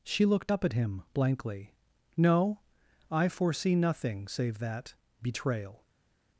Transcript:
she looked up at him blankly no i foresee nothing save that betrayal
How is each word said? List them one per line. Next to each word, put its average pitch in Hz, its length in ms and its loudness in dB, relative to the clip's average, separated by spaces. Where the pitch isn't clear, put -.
she - 220 2
looked 202 260 2
up 202 140 0
at 156 120 0
him 104 280 -2
blankly 120 600 -2
no 170 440 4
i 165 160 2
foresee 180 480 0
nothing 127 540 0
save 117 300 -4
that 113 360 -8
betrayal 113 640 -4